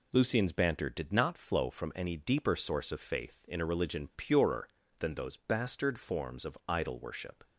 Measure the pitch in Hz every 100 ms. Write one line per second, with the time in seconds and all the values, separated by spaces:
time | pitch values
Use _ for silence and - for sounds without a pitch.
0 | _ 143 123 120 92 80 87 78 69 80
1 | 82 104 147 180 - 85 64 - 80 82
2 | 90 82 - 143 - 82 - 76 - 76
3 | - 67 60 - - 85 82 85 87 82
4 | 73 - - 143 104 58 - _ _ _
5 | 82 69 65 - - 110 123 - 139 120
6 | - 85 65 62 76 - - 85 76 62
7 | 60 - - - -